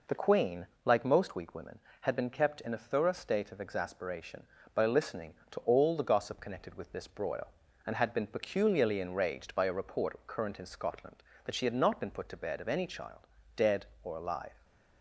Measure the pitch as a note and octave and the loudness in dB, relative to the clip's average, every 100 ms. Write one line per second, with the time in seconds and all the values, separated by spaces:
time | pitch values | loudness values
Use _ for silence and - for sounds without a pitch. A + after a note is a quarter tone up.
0 | - - - G3+ G#2+ F2 F2+ _ - A#2 | -4 0 6 6 4 -4 -10 _ 4 4
1 | B2 D#3+ F#3+ F#2+ E2+ - - - - - | 6 4 4 -6 -8 -12 -14 -18 -20 -4
2 | - A#2+ B2 - D3 D3 A#2+ A2+ - C#3 | -2 0 -2 2 0 0 -6 -6 0 2
3 | F3 F3+ - G#2+ G2+ G2+ F#2+ G2+ E2+ - | 2 0 0 0 0 -8 -6 -4 -4 -6
4 | F#2 E2+ - - - - - - A2+ C3 | -6 -6 -10 -16 -18 -20 -4 2 4 4
5 | - F#2+ D#2+ - _ - - B2 D#3 E3 | 2 -10 -12 -16 _ -4 4 6 6 2
6 | A#2+ G#2 - G2+ - F#2+ - F2+ F2 F#2 | 2 2 2 -10 -10 -10 -12 -12 -10 -10
7 | - - F#2+ B1+ - _ _ _ - A2 | -10 -6 -4 -4 -8 _ _ _ -8 -2
8 | A#2 A2+ G#2 - - F#3+ G#3+ F3 A2+ G2+ | 0 0 -4 -8 -4 0 2 4 2 2
9 | F2+ F#2 F2+ C2 - - F#2+ F#2 - - | -2 0 0 -2 -6 0 0 0 -4 -2
10 | F#2 - - - G#2+ G#2 F#2 - E2 - | -2 -4 -10 -6 -4 -6 -14 -4 -4 -4
11 | - - _ - - - B2 A#2+ E3+ - | -16 -18 _ -12 -8 -2 0 4 2 2
12 | G#2 - - - E2 C#2+ F#2 D3+ F3+ - | -6 -6 -8 -8 -6 -6 -4 -4 -4 -8
13 | A1 - _ - - - G#2+ G2+ - - | -12 -14 _ -20 -18 2 2 2 -4 -12
14 | F#2 E2 F2 D2+ - - _ _ _ _ | -10 -6 -4 -6 -8 -16 _ _ _ _